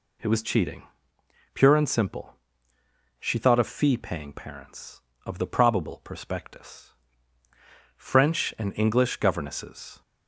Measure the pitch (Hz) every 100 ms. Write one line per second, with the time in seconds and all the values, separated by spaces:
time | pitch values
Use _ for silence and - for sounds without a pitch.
0 | _ _ 107 110 - 113 82 71 - _
1 | _ _ _ _ _ - 135 151 151 -
2 | 101 - - _ _ _ _ _ _ _
3 | _ _ - 113 135 120 113 - 147 123
4 | - 82 73 - - 71 67 - - -
5 | _ _ - 90 90 - 120 110 78 71
6 | - 90 - 92 - - - - - _
7 | _ _ _ _ _ _ - - _ _
8 | - 131 147 165 - - 101 - 110 117
9 | 123 - 101 87 73 - - - - -
10 | _ _